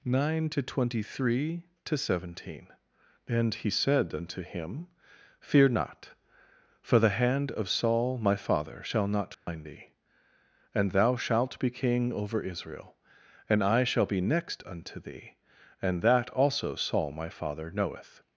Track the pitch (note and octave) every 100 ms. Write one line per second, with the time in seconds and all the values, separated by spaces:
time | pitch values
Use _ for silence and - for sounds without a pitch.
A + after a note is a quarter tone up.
0 | C3 C3 D3 D#3+ D#3+ D3 B2+ - B2 A#2
1 | G#2 - B2+ B2 D3+ E3+ - _ - D3
2 | - F2+ F2 E2+ - D#2 - - _ _
3 | _ _ - A#2 A#2 - G#2+ - - C#3+
4 | F2+ D#2 E2+ - E2+ F2+ D#2+ B2+ F3 _
5 | _ - - _ - C#3+ C#3 A2+ - -
6 | - - _ _ _ _ _ _ - A#2
7 | G#2+ G2+ B2 C3+ C#3 - G2+ - A2+ A#2
8 | B2 B2+ G#2 G2+ - E2 D#2 - - A2+
9 | G2+ G#2 F#2+ - - E2 D2+ C#2+ - _
10 | _ _ _ _ _ _ _ A2 G2+ F#2+
11 | A2+ B2 - A#2 C3 - B2 - B2+ B2
12 | B2 G2 G#2 A2 F#2 F2 E2 D2 - _
13 | _ - - - - G#2+ G2 A#2 B2 B2+
14 | G2 F#2+ F#2 E3 - - - F2 D2+ -
15 | - C2 - _ _ _ - _ F#2+ F2+
16 | G#2+ B2 A2+ B2+ C#3 - D#2+ C#2 - G#2
17 | D2+ D2+ E2 - D#2 D2 D#2+ F#2+ F2+ C#2+
18 | - - _